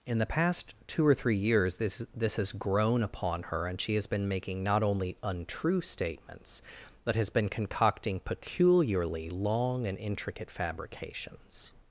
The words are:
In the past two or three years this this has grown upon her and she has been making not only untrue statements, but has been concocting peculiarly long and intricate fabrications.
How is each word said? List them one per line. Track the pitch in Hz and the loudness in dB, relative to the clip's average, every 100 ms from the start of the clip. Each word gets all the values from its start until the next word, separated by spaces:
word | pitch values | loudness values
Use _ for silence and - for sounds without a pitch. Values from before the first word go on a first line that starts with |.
In | - 113 | -2 -2
the | |
past | 110 151 175 175 - - - | 0 2 0 0 -8 -14 -4
two | - | 2
or | 151 | 4
three | 135 127 104 | 4 4 2
years | 104 113 92 | 4 4 4
this | - 107 - 117 | 0 -2 -2 -6
this | 113 110 - | -2 0 2
has | 98 | 0
grown | 101 101 98 107 120 | 0 0 2 4 2
upon | 107 - 92 85 | 0 -2 -2 -2
her | 85 82 87 | -4 -4 -2
and | 92 | -2
she | - | 0
has | 107 104 | 0 0
been | 104 101 | 0 0
making | 95 - 95 | -2 -4 -2
not | 98 104 | 2 4
only | 107 98 92 - | 4 2 -2 -2
untrue | 101 90 85 - 160 185 | -4 -4 -6 -2 0 0
statements, | - - 85 76 - - - - - - - - | -2 -2 -2 -4 -14 -10 -6 -6 -8 -18 -20 -8
but | - | -2
has | 110 104 | 0 2
been | 117 104 | 0 0
concocting | - 104 - 110 - 107 92 | -2 -4 4 2 4 -4 -4
peculiarly | - 104 - - 180 180 135 95 82 82 80 | -4 -6 -6 2 6 6 4 2 0 -4 -6
long | 90 104 113 123 127 | -2 0 2 0 0
and | 110 95 | -2 -4
intricate | 104 101 - - 90 | -4 -4 -6 -8 -10
fabrications. | - 85 82 78 - - - - - - - - - - | -4 -4 -4 -10 -10 -10 -8 -10 -14 -12 -12 -12 -18 -20